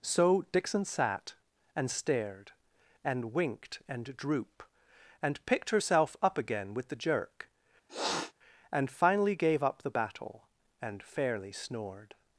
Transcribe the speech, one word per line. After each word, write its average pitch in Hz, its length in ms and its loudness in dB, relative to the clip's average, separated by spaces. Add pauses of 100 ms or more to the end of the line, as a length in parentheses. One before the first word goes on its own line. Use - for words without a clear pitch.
So, 180 500 4
Dixon 196 340 0
sat, - 480 -2 (420)
and 131 140 0
stared, 104 600 -2 (520)
and 123 300 -2
winked, 147 540 -4
and 127 300 -10
droop, 139 460 -2 (580)
and 143 240 -2
picked - 240 2
herself 180 520 4
up - 160 2
again 104 360 -4
with 123 180 -6
the 151 60 -6
jerk, 127 540 -2 (1200)
and 139 180 0
finally 202 460 4
gave 160 280 2
up - 180 0
the 139 80 -6
battle, 113 540 -6 (380)
and 101 200 -8
fairly 110 500 -4
snored. 104 600 -10 (240)